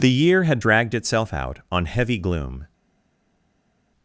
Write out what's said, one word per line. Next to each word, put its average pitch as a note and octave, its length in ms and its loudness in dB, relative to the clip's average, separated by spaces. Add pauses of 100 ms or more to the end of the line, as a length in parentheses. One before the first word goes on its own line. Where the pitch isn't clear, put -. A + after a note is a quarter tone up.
The C3 80 6
year E3+ 360 2
had C#3 160 0
dragged A2 360 2
itself A2+ 400 -2
out C2+ 280 -8 (100)
on F2 160 0
heavy A#2 320 -2
gloom. D2 480 -6 (1400)